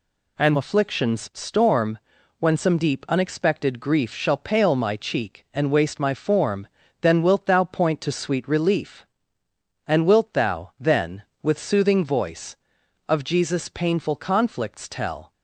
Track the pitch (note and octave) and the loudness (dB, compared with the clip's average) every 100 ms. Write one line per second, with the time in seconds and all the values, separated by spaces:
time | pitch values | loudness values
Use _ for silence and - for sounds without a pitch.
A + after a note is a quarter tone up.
0 | _ _ _ - D3+ D3 - G#3 G#3 - | _ _ _ 0 2 2 2 0 0 0
1 | A#2+ A2+ - - - G#3 A3+ C3+ G#2+ A2+ | 0 -2 -6 -14 -4 2 4 2 0 -6
2 | _ _ _ _ E3 D#3+ F#3+ E3+ D#3+ C3+ | _ _ _ _ 0 2 2 2 0 -2
3 | - E3+ F#3 - E3 D3+ C#3 B2 C3+ D#3 | -2 -2 -2 -2 -2 0 -4 -4 -2 0
4 | A#2 - - C#3+ - G#3+ G3 C3 A2 A2 | -2 -4 -2 -2 0 2 2 2 -2 -4
5 | - D3+ A2 - _ C#3 C#3+ D3 D3+ - | -6 -6 -6 -14 _ -4 0 2 0 -2
6 | C#3 C3+ - G#3 C3 G2 G2+ _ _ _ | -4 -4 0 0 0 -4 -10 _ _ _
7 | E3+ E3+ E3+ G3 - F#3 F#3 - E3 D3+ | 2 4 4 2 2 2 2 0 0 0
8 | - - - C3 B2+ D3+ E3 F#3+ - - | -6 -6 -2 -4 0 0 2 0 -2 -16
9 | _ _ _ _ _ _ _ _ - D#3+ | _ _ _ _ _ _ _ _ 0 2
10 | E3 A3 A3 D3 A2 E2 F#2 _ C3 C3 | 4 2 2 -2 -2 -2 -10 _ 0 0
11 | E2+ F#2+ - _ D3+ D3 - G3+ G3 G3 | 0 -8 -16 _ -4 -4 0 2 4 2
12 | C#3+ C3+ F2 E2 - - _ _ _ _ | 0 -2 -2 -8 -18 -20 _ _ _ _
13 | - D#3 C3+ F3 E3+ E3+ - - F3 E3+ | -2 -2 0 0 0 -2 -6 -4 -2 -2
14 | - D3 - G3 A#3+ - A2 - - - | -2 -6 -2 0 0 -2 -8 -8 -14 -6
15 | G2+ D2 - _ | -6 -6 -14 _